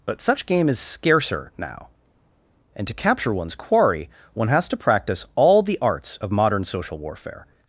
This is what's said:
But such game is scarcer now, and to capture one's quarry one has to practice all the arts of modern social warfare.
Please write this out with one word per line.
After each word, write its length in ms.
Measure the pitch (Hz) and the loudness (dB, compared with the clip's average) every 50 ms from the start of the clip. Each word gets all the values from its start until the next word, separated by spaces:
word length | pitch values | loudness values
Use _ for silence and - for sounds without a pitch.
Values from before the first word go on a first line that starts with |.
| _ | _
But 160 | - 110 - | -8 -8 -2
such 240 | - - - - - | 0 0 0 0 0
game 240 | - 180 180 165 151 | 0 2 2 2 2
is 100 | 127 - | 2 0
scarcer 720 | - - - - - 160 156 160 143 - 101 73 67 - _ | -2 -4 -4 -2 2 4 4 4 2 -2 -4 -6 -6 -12 _
now, 320 | - 85 67 57 - - - _ _ _ _ _ _ _ _ _ _ _ _ _ _ _ _ _ | -12 -12 -12 -12 -16 -20 -20 _ _ _ _ _ _ _ _ _ _ _ _ _ _ _ _ _
and 120 | - 101 | -8 -8
to 60 | - - | -8 -8
capture 400 | - - 196 247 - - 127 104 | -2 0 0 0 0 0 -2 -2
one's 220 | 92 85 85 - | -2 -4 -6 -10
quarry 540 | - - - 220 226 196 113 87 76 76 - _ - - _ _ | -12 -2 2 4 4 4 4 2 -2 -8 -14 _ -20 -20 _ _
one 140 | 113 113 | -2 0
has 200 | 110 139 160 180 - | 2 2 2 2 0
to 80 | - | -6
practice 480 | 226 - 131 110 98 - - 95 - - - _ | -2 2 2 2 2 2 -2 -4 -4 -4 -4 _
all 260 | - 135 170 196 214 | 4 6 6 6 6
the 160 | 202 202 196 - | 4 2 -4 0
arts 380 | 127 113 85 71 - - - | 0 -2 -2 -2 -6 -10 -8
of 140 | - - 98 | -8 -4 -2
modern 320 | 104 101 107 107 104 98 92 | 0 2 2 2 2 0 -2
social 340 | - - 92 82 - 82 | -4 -6 -6 -6 -8 -10
warfare. 520 | 76 76 76 76 - - - - - - _ _ _ _ | -10 -10 -12 -12 -12 -14 -16 -16 -16 -20 _ _ _ _